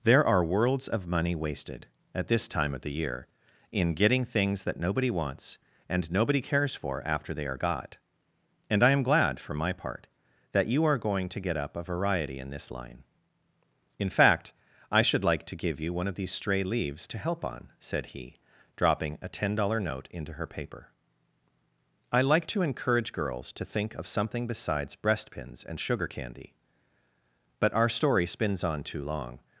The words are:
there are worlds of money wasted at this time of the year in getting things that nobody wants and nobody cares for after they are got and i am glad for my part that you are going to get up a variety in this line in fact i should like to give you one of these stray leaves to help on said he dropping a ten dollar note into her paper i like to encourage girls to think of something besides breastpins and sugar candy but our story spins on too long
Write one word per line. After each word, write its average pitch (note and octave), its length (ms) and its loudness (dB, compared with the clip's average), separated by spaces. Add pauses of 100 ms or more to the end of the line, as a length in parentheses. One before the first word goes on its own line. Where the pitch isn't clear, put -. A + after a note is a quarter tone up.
there B2 220 8
are F#2+ 180 6
worlds A2+ 440 2
of G2 180 -2
money E2+ 300 2
wasted D2+ 500 -4 (300)
at F2+ 120 -2
this A#2 200 2
time D2 260 0
of B1+ 80 -6
the D2 100 -4
year C#2 360 -4 (440)
in F2 220 2
getting A2 320 4
things G2 380 0
that - 160 -4
nobody A2 320 0
wants D2+ 480 -4 (280)
and F2 240 -2
nobody A#2 300 2
cares C#3 320 0
for C2+ 320 -4
after D2+ 300 -2
they D2 100 -4
are C2+ 120 -4
got E2 400 -4 (720)
and G#2 140 4
i B2 80 6
am C#3 140 4
glad A#2 360 2
for - 140 -8
my D#2+ 200 0
part - 340 -8 (460)
that G2 120 4
you C#3+ 200 2
are D3 120 2
going G2 320 0
to G2 100 -6
get F2+ 160 -2
up C#2+ 220 -4
a E2+ 60 -6
variety F2 560 -2
in C2 100 -8
this C#2+ 220 -8
line B1 320 -12 (960)
in F#2+ 100 0
fact G#2 440 4 (380)
i A2 120 6
should G#2 200 2
like E2+ 220 2
to - 180 -8
give D#2 160 -2
you E2 140 -2
one F2 140 0
of F#2+ 80 -4
these F#2+ 160 -4
stray G2 320 0
leaves F#2 460 -2
to - 100 -6
help E3 260 -4
on A#1 320 -8
said - 300 -4
he B1 300 -14 (380)
dropping D#2 460 2
a - 80 -10
ten G2+ 240 -2
dollar G#2+ 260 0
note C#2+ 300 -4
into D#2+ 240 -8
her D#2 140 -6
paper - 420 -12 (1200)
i B2 120 4
like D3+ 240 4
to G3 160 0
encourage A#2+ 500 0
girls B1+ 380 -4
to - 140 -6
think G#2+ 280 -2
of - 140 -8
something A2+ 400 -2
besides D2+ 480 -4
breastpins B1+ 680 -4
and - 160 -8
sugar G2+ 280 -2
candy B1 480 -10 (1040)
but G#2+ 160 2
our A2+ 140 4
story A2+ 360 4
spins G2+ 380 -2
on D#2+ 180 0
too C#2+ 220 -6
long C#2 380 -6 (200)